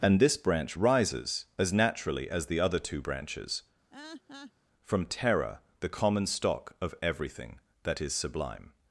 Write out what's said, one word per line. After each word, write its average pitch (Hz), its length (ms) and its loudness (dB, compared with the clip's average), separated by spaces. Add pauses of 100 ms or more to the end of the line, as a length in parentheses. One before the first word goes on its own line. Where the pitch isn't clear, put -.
And 98 160 8
this 143 160 8
branch 82 440 0
rises, 107 680 2 (100)
as 95 160 2
naturally 80 560 0
as 85 180 -2
the 82 140 0
other 90 180 2
two 76 220 -4
branches, - 640 -6 (1200)
from 92 200 -2
terror, 78 540 -2 (220)
the 90 80 -4
common 104 380 2
stock - 540 -2
of 87 220 -4
everything 69 560 -4 (240)
that 80 180 -4
is 73 140 -4
sublime. 67 560 -6 (200)